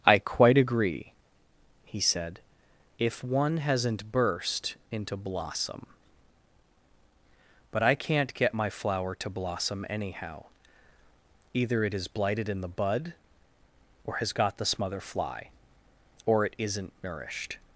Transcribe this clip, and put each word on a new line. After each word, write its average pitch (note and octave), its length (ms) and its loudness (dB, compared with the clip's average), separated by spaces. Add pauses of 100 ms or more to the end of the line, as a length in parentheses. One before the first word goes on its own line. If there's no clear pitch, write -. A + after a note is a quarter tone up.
"I G#2+ 140 8
quite B2 380 8
agree," A#2 560 2 (720)
he - 160 -10
said, E2+ 400 -2 (580)
"if - 260 -2
one C#3 340 0
hasn't A#2+ 540 0
burst A2 640 0 (140)
into G#2+ 260 -6
blossom. F#2 680 -6 (1900)
But G#2+ 120 0
I B2+ 120 6
can't C#3+ 380 0
get A#2+ 220 2
my A2 160 0
flower F#2+ 460 -2
to - 140 -8
blossom F#2+ 600 -4
anyhow. F#2 560 -8 (1080)
Either A#2+ 300 2
it G2+ 100 0
is F#2+ 140 -4
blighted G#2 420 0
in G2 120 -4
the F#2 60 -4
bud, G#2+ 460 -2 (920)
or - 100 -6
has A2 160 -4
got G#2 280 0
the A2 80 -6
smother F#2+ 360 -4
fly, C#2 480 -6 (760)
or A2 200 4
it - 120 -4
isn't G2+ 360 -4 (100)
nourished. - 540 -8 (180)